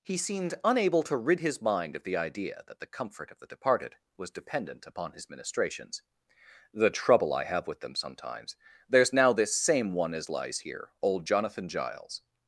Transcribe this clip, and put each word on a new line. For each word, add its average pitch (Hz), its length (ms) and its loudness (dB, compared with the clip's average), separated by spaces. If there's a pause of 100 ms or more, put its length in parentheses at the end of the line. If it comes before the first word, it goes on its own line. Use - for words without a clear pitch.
He 185 140 -4
seemed 185 460 -4
unable 190 400 4
to 151 140 -2
rid 147 240 2
his 151 200 -2
mind 90 340 0
of 73 80 -10
the 92 140 -2
idea 82 500 -4
that - 120 -18
the - 80 -14
comfort - 420 -10
of - 80 -20
the - 80 -20
departed - 520 -2 (200)
was 90 140 -10
dependent 82 560 -8
upon 82 240 -8
his - 180 -18
ministrations. 73 720 -6 (720)
"The 107 160 4
trouble 87 460 4
I 67 80 0
have 87 240 -4
with 80 140 -10
them 65 120 -10
sometimes! 60 640 -10 (340)
There's 127 240 6
now 131 180 6
this 107 240 2
same 120 380 2
one 82 220 0
as 80 120 -8
lies 65 340 -6
here, - 300 -12 (100)
old 92 260 0
Jonathan 101 420 0
Giles. 62 540 -8 (240)